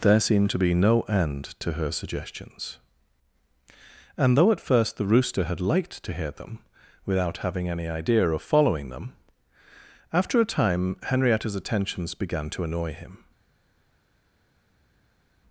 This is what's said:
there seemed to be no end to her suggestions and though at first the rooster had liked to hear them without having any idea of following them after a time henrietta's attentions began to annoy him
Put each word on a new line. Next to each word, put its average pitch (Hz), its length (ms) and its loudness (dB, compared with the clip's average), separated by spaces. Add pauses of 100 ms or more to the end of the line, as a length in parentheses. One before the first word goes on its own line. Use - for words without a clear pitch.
there 104 180 6
seemed 101 300 2
to - 80 -2
be 90 160 2
no 104 280 4
end 78 420 -2 (160)
to 85 140 -4
her 78 180 -2
suggestions - 880 -10 (1400)
and 127 180 4
though 175 160 6
at 175 80 0
first 117 380 2
the 107 80 -2
rooster 104 380 2
had 85 180 -4
liked 127 420 -2
to - 100 -6
hear 78 180 -4
them - 320 -14 (420)
without 92 400 -2
having 90 240 -2
any 85 180 -4
idea 87 400 2
of 80 140 0
following 92 480 0
them 64 260 -10 (960)
after 190 300 2
a 220 100 0
time 92 520 0
henrietta's 120 500 0
attentions 98 640 -4
began 80 340 -4
to 87 140 -6
annoy 82 300 -4
him - 320 -16 (2250)